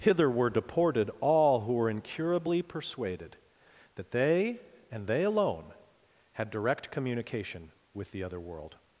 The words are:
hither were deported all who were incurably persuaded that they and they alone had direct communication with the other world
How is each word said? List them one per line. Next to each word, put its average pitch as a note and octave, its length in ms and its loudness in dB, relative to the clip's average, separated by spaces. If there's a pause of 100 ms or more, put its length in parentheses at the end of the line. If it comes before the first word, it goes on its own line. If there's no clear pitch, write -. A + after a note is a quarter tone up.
hither E3+ 300 6
were A#2+ 180 4
deported A2+ 680 2
all D3 420 4
who A2+ 120 -2
were A#2 140 2
incurably E3+ 760 -2
persuaded G2 760 -8 (560)
that - 160 -12
they F3 500 2 (300)
and G#2+ 160 -8
they A2+ 160 2
alone F3 540 0 (560)
had A2+ 180 -6
direct A2 400 -2
communication A#2 840 -6 (220)
with G2+ 180 -10
the F#2+ 120 -6
other F2+ 160 -8
world E2 380 -12 (240)